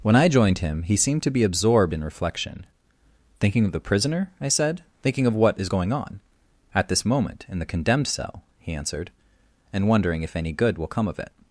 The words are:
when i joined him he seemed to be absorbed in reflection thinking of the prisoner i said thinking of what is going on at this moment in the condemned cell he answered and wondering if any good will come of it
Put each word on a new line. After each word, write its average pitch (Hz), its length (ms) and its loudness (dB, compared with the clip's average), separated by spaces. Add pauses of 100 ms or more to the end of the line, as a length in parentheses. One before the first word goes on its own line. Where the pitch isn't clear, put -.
when 107 140 4
i 156 140 6
joined 110 300 4
him 78 220 -4
he 90 140 0
seemed 147 280 0
to 147 80 -2
be 127 120 2
absorbed 98 500 2
in 80 140 -4
reflection - 600 -8 (760)
thinking 107 240 2
of 90 80 -2
the 82 100 -4
prisoner 151 560 0
i - 80 -6
said 156 360 -2 (200)
thinking 135 240 0
of 117 60 2
what 107 260 4
is 95 80 -2
going 92 260 0
on 131 300 -8 (540)
at 190 140 0
this 92 140 0
moment 113 460 -2
in 95 80 -8
the 82 160 -6
condemned 113 340 0
cell - 360 -8 (160)
he - 140 -10
answered 76 380 -8 (640)
and 101 160 0
wondering 87 320 2
if 80 160 -6
any 82 160 -4
good 104 240 0
will 80 100 -6
come 110 200 -4
of 85 120 -8
it - 120 -12 (200)